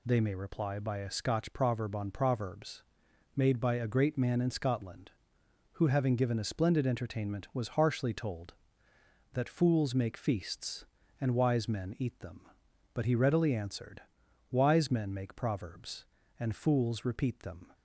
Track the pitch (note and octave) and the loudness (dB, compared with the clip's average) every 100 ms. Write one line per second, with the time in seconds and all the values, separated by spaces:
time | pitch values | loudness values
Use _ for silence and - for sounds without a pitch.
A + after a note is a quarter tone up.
0 | A#2 A#2+ G#2+ F#2+ F#2+ - G#2 G2+ G#2 G2+ | 2 2 2 -2 -6 -4 -4 -4 -4 -4
1 | G2 - - A2+ - - B2+ A2+ G#2+ G#2 | -6 -4 -2 -2 -2 -2 0 0 -2 -4
2 | G2+ - C3 A#2 F#2+ F#2 - - _ _ | -6 0 0 0 -4 -10 -14 -16 _ _
3 | _ _ _ - C3+ B2 B2 A#2+ A2+ B2+ | _ _ _ 2 2 2 0 0 0 2
4 | D3 C3+ B2 A#2+ B2 - C3+ A#2+ F#2+ F2 | 2 2 2 2 0 0 -2 -2 -6 -14
5 | - _ _ _ _ _ _ - D#3+ C#3+ | -20 _ _ _ _ _ _ 0 4 4
6 | C3 A#2+ B2+ A2+ G#2 - E3 D#3+ C3 A#2+ | 4 2 2 0 -4 2 4 4 2 0
7 | A#2+ A#2 G2+ G#2 - C3 A2+ - D#3 - | -4 -4 -4 -4 -6 -6 -4 2 2 2
8 | B2 G#2 G#2+ E2 F2 _ _ _ _ _ | -4 -2 -6 -8 -12 _ _ _ _ _
9 | _ _ _ - A#2+ - F3 E3 C#3+ C3 | _ _ _ -6 -6 2 4 4 2 0
10 | A#2 - - G#2+ - - - - - _ | 0 -2 -2 -2 -2 -10 -10 -12 -16 _
11 | _ _ C3+ A#2+ B2 A#2+ A2 G#2 F#2 - | _ _ 0 2 4 2 0 -4 -4 -4
12 | B2 _ F2 F2 - _ _ _ _ - | -6 _ -14 -14 -20 _ _ _ _ -4
13 | A#2 A#2 C3 D#3+ D#3+ A#2 G2+ - - - | 0 4 4 4 2 0 -4 -8 -14 -18
14 | - _ _ _ _ B2 C#3 E3 D3 A#2+ | -20 _ _ _ _ 2 4 4 4 0
15 | G2+ G2 F#2+ - A#2+ G2+ F2 E2+ - - | 0 -6 -8 -6 -4 -4 -8 -14 -14 -14
16 | - _ _ _ A#2 G#2+ D#3+ C#3+ A#2 A2+ | -16 _ _ _ -4 -2 2 2 2 -2
17 | B2 A2+ C3 - - F2 F2+ _ | -6 -2 -4 -4 -12 -12 -18 _